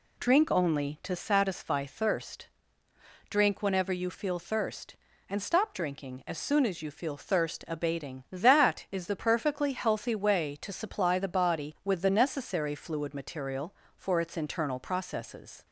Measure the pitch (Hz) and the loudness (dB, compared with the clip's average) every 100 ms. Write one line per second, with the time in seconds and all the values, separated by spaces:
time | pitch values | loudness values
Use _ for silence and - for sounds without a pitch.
0 | _ _ - 277 311 180 180 147 143 151 | _ _ 4 4 6 4 4 2 0 -6
1 | - 180 - 202 196 180 - 143 139 - | -6 -6 2 2 2 -2 -2 -2 -2 -2
2 | 220 127 - - - _ _ _ _ _ | 0 0 -4 -16 -18 _ _ _ _ _
3 | - - _ 208 208 202 202 190 185 185 | -20 -20 _ 2 2 2 0 2 0 0
4 | 180 - 196 180 - 220 160 - - - | -2 -2 -4 -4 -2 -2 -2 -6 -16 -20
5 | _ _ _ 202 - 349 427 - 156 135 | _ _ _ -6 2 2 2 -2 -4 -4
6 | 135 127 - 170 - 294 240 170 156 - | -10 -10 -8 -8 0 2 2 -2 -8 -6
7 | 165 143 - 185 165 - - 160 165 165 | -6 -6 0 2 2 -4 -8 -2 0 -2
8 | 143 131 - 185 220 302 220 - - 190 | -6 -10 -10 4 6 8 6 2 -6 -6
9 | 175 196 226 226 294 294 285 254 233 214 | -4 -2 2 2 2 0 -2 0 0 0
10 | 247 220 208 190 151 147 - - 214 - | 0 0 2 2 0 -6 -10 -8 -8 0
11 | 175 185 185 185 180 160 147 - 196 190 | 2 2 0 0 2 0 -4 -6 -2 2
12 | 190 196 269 - - 170 151 147 - 156 | 4 4 2 0 -4 -2 -2 -4 -4 -4
13 | 143 139 - 165 135 135 160 _ _ _ | -2 -6 -8 -6 -4 -4 -6 _ _ _
14 | - 175 165 - 151 - 147 127 - 185 | 0 0 0 -4 -4 -2 -2 -2 -2 -4
15 | - 135 - - - - _ | -2 -6 -6 -14 -16 -20 _